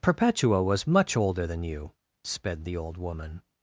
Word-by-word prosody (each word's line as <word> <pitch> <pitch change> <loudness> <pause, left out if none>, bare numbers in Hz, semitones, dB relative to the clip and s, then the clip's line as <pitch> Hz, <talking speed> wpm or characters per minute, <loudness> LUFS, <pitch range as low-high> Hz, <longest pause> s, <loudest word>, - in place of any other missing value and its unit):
"Perpetua 180 - +4
was 100 +4 0
much 190 +1 +4
older 95 -5 +1
than 85 0 -5
you," 75 -3 -8 0.3
sped 85 -3 -5
the 90 +1 -6
old 80 +1 -8
woman. 85 -1 -9
90 Hz, 165 wpm, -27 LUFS, 85-115 Hz, 0.3 s, Perpetua